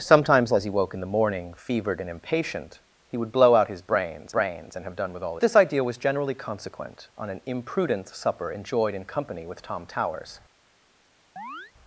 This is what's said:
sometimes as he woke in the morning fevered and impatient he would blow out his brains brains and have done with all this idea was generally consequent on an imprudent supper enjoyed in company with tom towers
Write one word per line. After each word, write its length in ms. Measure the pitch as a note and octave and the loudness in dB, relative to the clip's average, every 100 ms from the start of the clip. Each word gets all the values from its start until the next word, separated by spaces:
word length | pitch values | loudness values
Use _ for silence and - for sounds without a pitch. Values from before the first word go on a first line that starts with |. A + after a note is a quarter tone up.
sometimes 500 | - D3+ D3 C3+ A#2 | 8 8 8 4 6
as 120 | A2 | 2
he 60 | G2+ | 2
woke 260 | G2 F#2 | -2 -2
in 40 | F#2+ | -4
the 60 | |
morning 480 | F#2 G#2+ G#2+ F#2+ F2 | -4 0 0 0 -8
fevered 480 | F2 - A#2 G2+ F2+ | -12 -4 -2 0 -4
and 80 | F2+ | -6
impatient 720 | E2+ - D#3+ D#3 F2 D2+ - _ _ _ | -10 -4 -4 -2 -8 -10 -20 _ _ _
he 100 | A#2+ | -6
would 140 | A2 | -2
blow 220 | B2+ B2 | 6 8
out 140 | A#2 G#2 | 8 6
his 160 | F#2 | -2
brains 500 | F2 G2+ F2 D#2 - | 0 0 0 -8 -4
brains 480 | A2+ G2 E2+ A1+ | -2 -2 -4 -12
and 80 | F#2 | -12
have 140 | F#2 F2+ | -10 -6
done 160 | F#2+ | -6
with 100 | F2 | -6
all 140 | F2 E2 | -8 0
this 160 | A3+ A3 | 4 6
idea 260 | F3 D3 | 4 2
was 140 | B2 A#2 | -2 0
generally 360 | C#3 C#3+ C#3+ | -2 0 -4
consequent 760 | B2+ - G2+ F#2 - B1+ - - - | -6 -8 -10 -10 -12 -14 -14 -20 -12
on 120 | G#2+ | -10
an 120 | F#2+ - | -8 -6
imprudent 600 | B2 A#2+ - E3 G#2 F#2+ | -8 -4 -2 0 -2 -4
supper 440 | - A#2 - E2+ | -4 -4 -2 -6
enjoyed 420 | G2 G2 B2 G#2+ | -8 -4 0 0
in 100 | G2 | -2
company 420 | F#2 D3 C#3+ F2+ E2 | -6 -6 -6 -10 -10
with 160 | F#2 | -14
tom 240 | - G2 E2+ | -8 -10 -6
towers 540 | - G2 D#2 - - - _ _ _ _ _ _ _ _ F#5+ A#5 C6+ - - | -4 -4 -4 -12 -20 -20 _ _ _ _ _ _ _ _ -16 -14 -14 -16 -20